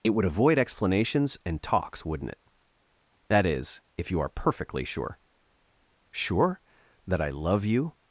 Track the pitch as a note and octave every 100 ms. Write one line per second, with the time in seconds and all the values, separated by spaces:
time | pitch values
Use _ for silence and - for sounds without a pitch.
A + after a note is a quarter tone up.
0 | A2+ G#2+ F#2+ D#2+ C#3 D3 B2 - G2 F#2+
1 | A2+ C#3+ C#3+ - F2 D#2+ - G2 - -
2 | E2+ D2+ C#2 - _ _ _ _ _ _
3 | _ _ _ G#2 F#2 C2+ C#2 - _ -
4 | - F2 C#2 - - - - C2+ B1+ -
5 | A#1 - _ _ _ _ _ _ _ _
6 | _ - - F2+ F3 F3+ _ _ _ _
7 | - F2+ D2+ C#2 D#2+ G2+ G#2 A#2 D#3 _
8 | _